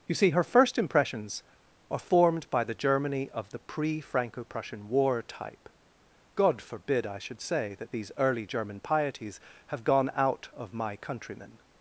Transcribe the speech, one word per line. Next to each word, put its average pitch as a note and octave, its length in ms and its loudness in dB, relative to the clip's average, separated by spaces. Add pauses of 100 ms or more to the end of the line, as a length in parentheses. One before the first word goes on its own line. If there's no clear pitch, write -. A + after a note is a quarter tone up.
You E3 80 -2
see, F#3+ 160 6
her E3 120 4
first - 340 6
impressions C3+ 640 0 (460)
are C#3 100 -2
formed E3+ 500 4
by B2 140 0
the A2 100 -4
Germany C#3 600 0
of A2+ 160 -8
the - 100 -12
pre D#3 420 -6
Franco B2 420 -4
Prussian A2 440 -10
War B2+ 340 2
type. - 480 -12 (640)
God E3 260 4
forbid A#2 440 -2
I G2+ 140 -8
should - 220 -12
say A2+ 380 -4
that - 140 -10
these G#2+ 260 -6
early C3 280 2
German G2+ 380 -6
pieties C#3 580 -2 (280)
have A#2+ 180 -8
gone C3+ 300 4
out C3+ 380 0
of G#2 200 -12
my G#2+ 240 -4
countrymen A2+ 640 -10 (220)